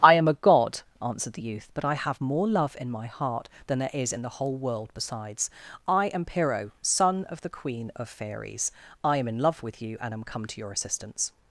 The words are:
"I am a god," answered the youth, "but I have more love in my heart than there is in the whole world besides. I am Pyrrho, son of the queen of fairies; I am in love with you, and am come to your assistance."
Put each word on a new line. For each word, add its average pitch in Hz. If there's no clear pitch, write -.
"I 165
am 160
a 156
god," 139
answered 113
the 117
youth, 110
"but 147
I 147
have 143
more 147
love 180
in 127
my 117
heart 120
than 131
there 131
is 131
in 117
the 123
whole 135
world 117
besides. 110
I 196
am 175
Pyrrho, 113
son 185
of -
the 175
queen 117
of 117
fairies; 107
I 147
am 127
in 113
love 156
with 113
you, 110
and 110
am 110
come 113
to 113
your 101
assistance." -